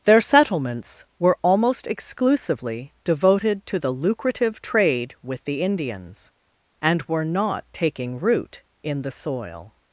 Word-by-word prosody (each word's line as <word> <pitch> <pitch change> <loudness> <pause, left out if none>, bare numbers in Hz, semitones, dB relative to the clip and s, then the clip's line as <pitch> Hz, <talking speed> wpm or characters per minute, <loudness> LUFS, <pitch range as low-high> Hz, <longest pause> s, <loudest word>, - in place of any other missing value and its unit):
Their 220 +2 +9
settlements 175 - +3 0.2
were 180 0 +4
almost 220 +8 +3
exclusively 140 - -2
devoted 195 +5 +2
to 190 - -2
the 130 - -1
lucrative 220 - -1
trade 130 - +1
with 130 0 -8
the 145 +1 -4
Indians 120 - -5 0.5
and 160 +2 +2
were 160 -1 -2
not 195 +6 -2
taking 125 -6 -3
root 235 +5 -1 0.2
in 145 -2 -4
the 135 0 -6
soil. 110 - -8
165 Hz, 125 wpm, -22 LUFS, 130-205 Hz, 0.5 s, Their